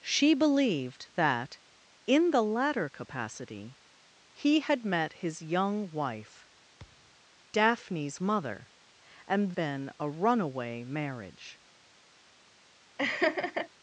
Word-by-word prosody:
She 290 Hz, +3 st, +5 dB
believed 265 Hz, -, +2 dB
that, 145 Hz, -7 st, +1 dB, 0.5 s
in 320 Hz, +6 st, +6 dB
the 255 Hz, -6 st, +5 dB
latter 230 Hz, -, 0 dB
capacity, 120 Hz, -3 st, -10 dB, 0.5 s
he 300 Hz, +1 st, +3 dB
had 285 Hz, -4 st, 0 dB
met 170 Hz, -6 st, -1 dB
his 165 Hz, -2 st, -6 dB
young 195 Hz, +4 st, -1 dB
wife, 130 Hz, -8 st, -7 dB, 1.0 s
Daphne's 210 Hz, -10 st, +1 dB
mother, 210 Hz, +3 st, -2 dB, 0.6 s
and 195 Hz, -1 st, +1 dB
been 140 Hz, -5 st, -3 dB
a 150 Hz, 0 st, -4 dB
runaway 145 Hz, -, 0 dB
marriage. 130 Hz, -, -8 dB
165 Hz, 85 wpm, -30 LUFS, 135-225 Hz, 1.0 s, in